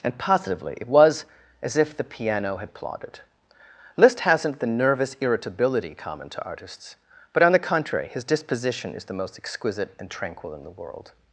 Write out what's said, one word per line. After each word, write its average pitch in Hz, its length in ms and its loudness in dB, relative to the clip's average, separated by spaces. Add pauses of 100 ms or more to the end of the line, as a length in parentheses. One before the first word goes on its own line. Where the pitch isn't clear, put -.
and 123 140 -2
positively, 95 600 0
it 117 80 -10
was 147 380 8 (380)
as 131 140 -2
if 151 180 2
the - 80 -4
piano 104 540 -2
had 92 140 -12
applauded. - 540 -12 (760)
Liszt 220 240 6
hasn't 160 380 2
the 123 80 0
nervous 131 480 2
irritability 113 800 0
common 73 340 -12
to - 160 -8
artists, - 500 -14 (380)
but 165 100 4
on 175 80 8
the 180 80 6
contrary 151 520 -2
his 123 120 -6
disposition 123 720 -2
is - 100 -10
the - 80 -10
most 95 240 -6
exquisite - 640 -6
and 95 100 -12
tranquil 85 440 -8
in 73 100 -14
the 80 80 -14
world. - 400 -14 (220)